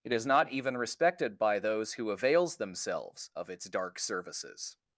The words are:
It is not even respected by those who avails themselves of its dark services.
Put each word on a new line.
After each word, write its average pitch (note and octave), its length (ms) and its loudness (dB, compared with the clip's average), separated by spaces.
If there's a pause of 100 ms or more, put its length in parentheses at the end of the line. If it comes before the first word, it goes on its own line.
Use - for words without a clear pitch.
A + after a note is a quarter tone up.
It A#2+ 80 -4
is A2+ 140 2
not C3+ 260 6
even C3 260 -2
respected B2 600 0
by G#2 220 4
those G#2+ 340 0
who A2+ 180 -4
avails D3+ 460 2
themselves F2+ 800 -6
of F2 140 -6
its F#2 200 -12
dark F#2 320 -4
services. - 800 -8 (180)